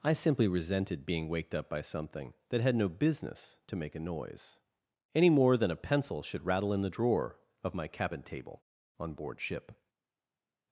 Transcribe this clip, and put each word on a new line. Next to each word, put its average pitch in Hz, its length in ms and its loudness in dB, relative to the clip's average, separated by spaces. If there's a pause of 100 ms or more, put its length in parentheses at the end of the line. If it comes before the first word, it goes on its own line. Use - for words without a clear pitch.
I 160 100 4
simply 131 340 4
resented 90 580 0
being 80 240 -2
waked 82 240 -4
up 78 160 -4
by 76 120 -4
something 76 520 -8 (160)
that 123 100 0
had 123 160 2
no 104 140 2
business 143 760 -4
to - 80 -6
make 80 180 -6
a 80 60 -10
noise, 80 600 -8 (540)
any 175 160 6
more 131 280 8
than 107 120 4
a 82 60 0
pencil 101 480 -2
should - 200 -8
rattle 98 300 2
in 98 80 2
the 98 80 0
drawer 92 500 0 (240)
of 92 120 -4
my 80 120 -4
cabin 80 360 -4
table - 400 -12 (360)
on 85 140 -6
board 73 260 -8
ship. - 440 -10 (880)